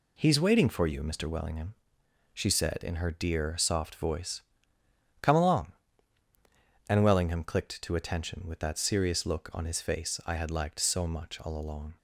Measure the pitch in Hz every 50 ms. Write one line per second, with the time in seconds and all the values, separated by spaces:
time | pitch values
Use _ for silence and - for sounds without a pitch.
0 | _ _ _ - - 151 147 143 165 196 233 233 165 110 - - 87 80 73 67
1 | 71 78 78 - - 78 80 82 80 80 80 80 80 95 - _ _ _ _ _
2 | _ _ _ _ _ _ _ - - 101 - - 85 - - - - - 87 80
3 | 87 85 82 _ - 87 82 80 78 78 80 82 - - 85 82 76 - - -
4 | - 80 78 82 90 - - - _ _ _ _ _ _ _ _ _ _ _ _
5 | _ _ _ _ - - 147 165 175 185 175 110 78 - - _ _ _ _ _
6 | _ _ _ _ _ _ _ _ _ _ _ _ _ _ _ _ _ - 104 104
7 | 104 104 98 92 90 82 85 85 80 - - 95 - _ - - - - 87 82
8 | - - 90 82 80 - - - 90 85 80 - - 78 78 - - - 107 98
9 | 95 90 85 - - 87 82 80 _ - - 90 82 82 82 - - - 80 80
10 | 82 - - - - - 85 80 82 78 80 80 78 76 _ - - - - 92
11 | 87 82 82 78 80 - - - - 82 80 78 78 78 76 73 73 78 80 _